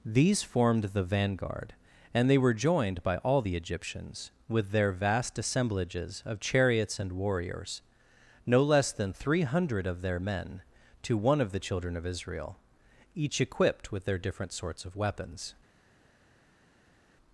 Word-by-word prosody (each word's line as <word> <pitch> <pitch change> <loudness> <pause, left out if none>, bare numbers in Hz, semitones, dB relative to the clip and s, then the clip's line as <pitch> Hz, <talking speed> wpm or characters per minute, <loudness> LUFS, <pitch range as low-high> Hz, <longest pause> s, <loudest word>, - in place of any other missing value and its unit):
These 145 - +5
formed 115 -3 +3
the 100 -1 -1
vanguard, 100 0 -2 0.4
and 120 +2 +4
they 135 0 +7
were 125 -2 +5
joined 110 - +1
by 90 -1 +1
all 135 +5 +2
the 95 -6 -3
Egyptians, 85 - -8 0.2
with 110 -3 -1
their 100 -2 +3
vast 100 +7 0
assemblages 95 -7 -2
of 110 -2 -6
chariots 115 -1 +3
and 95 -2 -5
warriors, 95 -1 -4 0.6
no 125 +3 +6
less 145 -3 +5
than 100 -3 -3
three 145 - +1
hundred 150 - 0
of 90 -1 -4
their 90 -2 -2
men 95 -1 -5 0.4
to 120 - +1
one 135 +7 +4
of 115 -7 0
the 95 - -3
children 90 -3 -4
of 85 +1 -7
Israel, 90 -1 -7 0.6
each 145 -3 -1
equipped - - +1
with 95 -2 -7
their 95 -2 -1
different - - -6
sorts - - -7
of 90 +1 -13
weapons. 105 -1 -5
105 Hz, 150 wpm, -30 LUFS, 95-125 Hz, 0.6 s, they